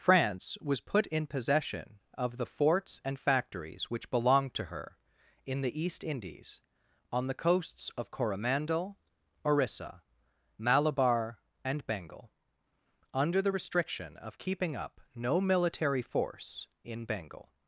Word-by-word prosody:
France 160 - +5
was 140 -4 0
put 210 +1 +3
in 155 -1 -1
possession 140 -5 0 0.2
of 125 -1 -2
the 120 -3 -2
forts 165 +6 +2
and 135 0 -3
factories 110 - 0
which 120 - -5
belonged 130 +2 +4
to - - -1
her - - -10 0.5
in 135 +1 -2
the 135 +3 -2
East 170 +1 0
Indies, 125 - -7 0.5
on 125 +1 0
the 135 - -2
coasts 175 +2 +1
of 120 - -5
Coromandel, 140 - -1 0.5
Orissa, 145 -5 +1 0.6
Malabar, 125 -2 +3 0.3
and 140 +2 -2
Bengal 95 -7 -6 0.8
under 170 +8 +3
the 200 - +3
restriction 180 -3 0
of - - -12
keeping 185 -3 -2
up - - -8
no 125 +9 +1
military 175 -7 +2
force - - -2 0.2
in 115 0 -7
Bengal. 105 -9 -7
135 Hz, 130 wpm, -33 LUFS, 120-160 Hz, 0.8 s, France